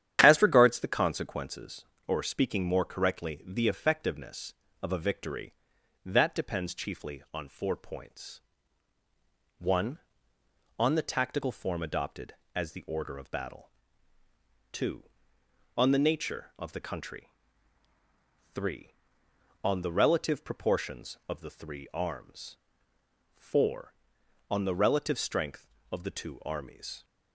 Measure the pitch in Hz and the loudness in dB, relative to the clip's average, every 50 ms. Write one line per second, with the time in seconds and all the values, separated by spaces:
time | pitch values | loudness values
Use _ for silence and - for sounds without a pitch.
0 | _ _ _ - - 143 156 - 214 185 147 127 120 120 - - - - - - | _ _ _ 10 10 10 10 10 6 8 10 10 10 10 6 0 -4 -4 0 2
1 | 101 85 - - - - - 73 69 - - - 55 - - - - _ _ _ | 2 2 2 -2 -6 -6 -4 -8 -6 -6 -10 -12 -12 -14 -16 -18 -18 _ _ _
2 | _ - 95 78 - - - - 135 - - 98 92 90 90 92 87 - - 92 | _ -2 -2 -2 -2 -4 0 0 0 0 2 -2 0 2 2 2 2 0 0 2
3 | 92 92 - - 87 80 76 - - 92 95 117 117 110 95 - - 156 156 - | 2 2 2 0 -6 -8 -8 -8 -10 -8 -2 0 2 2 0 2 0 0 0 2
4 | - 90 76 73 65 57 - - - - - _ _ _ _ _ - 87 92 85 | -2 -4 -4 -4 -12 -12 -12 -12 -14 -14 -16 _ _ _ _ _ -4 -4 -4 0
5 | 80 101 98 _ - 82 71 60 52 50 _ _ _ _ _ _ _ _ _ _ | 0 -2 -2 _ -6 -6 -6 -6 -8 -12 _ _ _ _ _ _ _ _ _ _
6 | _ 92 95 117 147 170 - 170 - - 113 95 90 85 - - - 107 90 - | _ 0 2 2 2 2 -2 -6 -6 -4 -4 -4 -4 -4 -6 -8 -8 -8 -8 -8
7 | - 73 73 67 - _ - 78 73 67 - - 98 98 90 - - - - 67 | -8 -10 -10 -12 -14 _ -10 -10 -10 -10 -10 -6 -2 -2 -2 -4 -6 -10 -10 -10
8 | 58 - _ - - - - - _ _ _ _ _ _ _ _ _ _ _ _ | -10 -14 _ -18 -18 -18 -18 -20 _ _ _ _ _ _ _ _ _ _ _ _
9 | _ _ _ _ _ _ _ _ _ _ _ _ 87 87 92 90 95 117 156 - | _ _ _ _ _ _ _ _ _ _ _ _ 0 2 2 2 2 -2 -6 -10
10 | _ _ _ _ _ _ _ _ _ _ _ _ _ _ _ - 123 131 156 165 | _ _ _ _ _ _ _ _ _ _ _ _ _ _ _ 0 2 2 2 2
11 | 151 - - - 127 - - 143 - 131 - - - 98 87 85 82 76 82 80 | -2 -2 -2 -2 -2 -2 -2 -4 -4 -4 -6 -4 -4 -4 -2 -2 -2 -2 -2 -2
12 | 71 71 _ - 65 - - _ _ _ _ 90 87 78 - 92 76 - 80 78 | -2 -4 _ -12 -12 -12 -14 _ _ _ _ -6 -6 -4 -8 -12 -8 -6 -4 -4
13 | 76 - 71 69 - - - 71 65 - - - - _ _ _ _ _ _ _ | -4 -6 -8 -12 -10 -8 -6 -6 -6 -8 -12 -16 -20 _ _ _ _ _ _ _
14 | _ _ _ _ _ _ _ _ _ _ _ _ _ _ - - 135 104 71 52 | _ _ _ _ _ _ _ _ _ _ _ _ _ _ -6 -4 -4 -4 -4 -6
15 | - _ _ _ _ _ _ _ _ _ _ _ _ _ _ 120 127 135 139 139 | -14 _ _ _ _ _ _ _ _ _ _ _ _ _ _ 2 2 4 4 4
16 | 143 156 160 156 - - - 60 - - _ - 87 85 - 87 - - - 80 | 4 2 2 0 -4 -6 -6 -8 -10 -16 _ -10 -10 -8 -8 -10 -8 -6 -8 -8
17 | - - - - - _ _ _ _ _ _ _ _ _ _ _ _ _ _ _ | -8 -10 -12 -14 -16 _ _ _ _ _ _ _ _ _ _ _ _ _ _ _
18 | _ _ _ _ _ _ _ _ _ _ _ 104 98 95 76 - - - _ _ | _ _ _ _ _ _ _ _ _ _ _ -4 -4 -4 -4 -4 -14 -20 _ _
19 | _ _ _ _ _ _ _ _ _ _ _ _ - 98 98 92 87 87 85 95 | _ _ _ _ _ _ _ _ _ _ _ _ -2 0 0 0 -2 0 2 4
20 | 113 143 170 - - - - - _ - 95 - - 110 98 85 - - 69 60 | 4 4 4 2 0 -2 -4 -4 _ -10 -10 -2 2 2 2 2 0 -6 -10 -12
21 | 60 - - _ _ - 87 - 80 78 - - - 76 73 71 69 - - 82 | -12 -16 -16 _ _ -8 -8 -8 -8 -14 -12 -12 -12 -12 -10 -12 -12 -8 -4 -4
22 | 90 85 71 62 53 50 - - - - - _ _ _ _ _ _ _ _ _ | -2 -2 -4 -8 -12 -18 -18 -16 -16 -16 -16 _ _ _ _ _ _ _ _ _
23 | _ _ _ _ _ _ _ _ - - - 143 131 90 64 53 - - _ _ | _ _ _ _ _ _ _ _ -16 0 2 2 4 2 0 -6 -14 -18 _ _
24 | _ _ _ _ _ _ _ _ _ _ 104 101 98 95 90 90 101 113 143 147 | _ _ _ _ _ _ _ _ _ _ -2 0 0 0 2 4 4 4 4 2
25 | - - 139 - - - - 95 78 73 - - - _ _ _ _ _ - 90 | 0 -2 -4 -2 -4 -4 -2 -2 -4 -4 -8 -16 -20 _ _ _ _ _ -8 -6
26 | 87 95 - - - 85 69 62 - 73 78 76 69 - - - - - - - | -6 -6 -8 -6 -10 -10 -10 -8 -6 -6 -6 -6 -6 -10 -16 -14 -14 -14 -14 -14
27 | _ _ _ _ _ _ | _ _ _ _ _ _